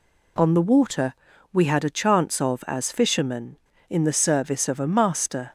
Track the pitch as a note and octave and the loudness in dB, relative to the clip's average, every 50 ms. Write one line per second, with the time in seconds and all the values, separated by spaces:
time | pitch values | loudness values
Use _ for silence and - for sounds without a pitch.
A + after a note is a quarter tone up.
0 | _ _ _ _ _ _ _ - E3 D#3+ E3 F3 E3+ G3 B3 C#4+ C4 - - - | _ _ _ _ _ _ _ 0 2 4 4 2 4 4 4 4 4 2 -2 -4
1 | C3 C3 - _ _ _ _ _ _ _ - F#3 F3 C#3+ D3+ D3 D3+ D3 _ - | -4 -4 -4 _ _ _ _ _ _ _ 0 2 2 2 2 0 0 -2 _ -2
2 | - G#3 G#3 F#3 D3+ - - - C#3 C3 B2+ B2+ - - C3+ C3 B2 - - - | 2 4 4 4 2 0 -2 -2 -2 -2 -2 -4 -6 -8 -6 -6 -6 -6 0 0
3 | A#3+ - - - D3 B2+ B2 A#2+ A#2+ B2 - _ _ _ _ _ _ _ - E3+ | 0 0 2 -2 -2 -2 -4 -8 -10 -12 -18 _ _ _ _ _ _ _ -2 0
4 | D#3 D#3 D3 - - F3 D3+ C#3 C3 - C#3 - - - C3 C3 C#3 D3+ F#3+ A#3 | 0 0 0 0 0 2 2 0 0 -2 -4 -4 -2 -4 -2 -2 -2 0 2 2
5 | A3+ G3 D#3+ - - - - C3 B2 B2+ | 2 2 0 -4 -6 -6 -6 -8 -8 -8